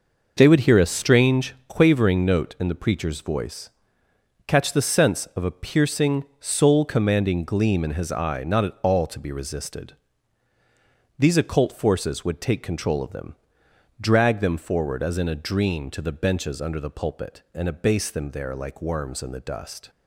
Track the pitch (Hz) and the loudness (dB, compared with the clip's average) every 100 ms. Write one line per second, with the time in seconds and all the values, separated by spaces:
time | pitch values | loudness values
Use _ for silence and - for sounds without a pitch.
0 | _ _ _ - 139 156 127 107 85 - | _ _ _ 6 6 8 6 6 6 0
1 | - 123 127 131 127 - _ - 160 143 | 4 4 6 0 -4 -12 _ 4 4 6
2 | 107 90 92 90 - - 90 82 - 92 | 4 4 2 2 0 -4 -4 -2 -2 -2
3 | 82 73 - 73 58 - - _ _ _ | -4 -6 -6 -6 -6 -12 -20 _ _ _
4 | _ _ _ _ - 147 - 147 - - | _ _ _ _ 0 0 2 -2 0 2
5 | 143 85 - - 90 - - 156 147 - | 2 2 -8 -6 -6 -6 -4 0 0 0
6 | 147 139 - _ - - 147 147 151 120 | 0 0 -6 _ -8 2 4 4 2 0
7 | 104 104 98 87 80 101 110 92 78 78 | 2 2 2 -2 -2 0 2 0 0 -4
8 | 82 - 82 67 71 107 98 - 92 92 | -4 -4 -4 -4 -2 0 -2 -2 0 0
9 | 78 - 71 69 69 73 - - - _ | -2 -8 -10 -10 -8 -10 -10 -14 -16 _
10 | _ _ _ _ _ _ _ _ _ _ | _ _ _ _ _ _ _ _ _ _
11 | _ - 143 175 - - 123 - 113 92 | _ 2 4 4 2 0 0 0 0 2
12 | 82 69 87 82 - 110 - 82 - 73 | -2 -4 -6 -4 -4 -4 -4 -6 -2 -4
13 | 65 50 50 - _ _ _ _ _ _ | -4 -10 -14 -20 _ _ _ _ _ _
14 | 104 113 117 107 98 82 - 87 76 65 | 2 4 4 2 -2 -2 -2 -4 -2 -4
15 | 76 87 85 78 - 98 101 80 67 - | -4 -2 -4 -4 -4 0 0 -2 -8 -8
16 | 80 73 95 92 78 71 78 80 73 - | -8 -2 -2 -2 -4 -6 -6 -6 -8 -6
17 | 80 - - - _ 80 87 76 107 107 | -8 -6 -14 -14 _ -6 -6 -2 0 0
18 | - 85 73 71 65 67 69 - 82 80 | -2 -8 -8 -8 -8 -8 -10 -8 -6 -6
19 | 67 64 65 65 - 60 50 - - _ | -6 -10 -10 -10 -10 -10 -12 -18 -20 _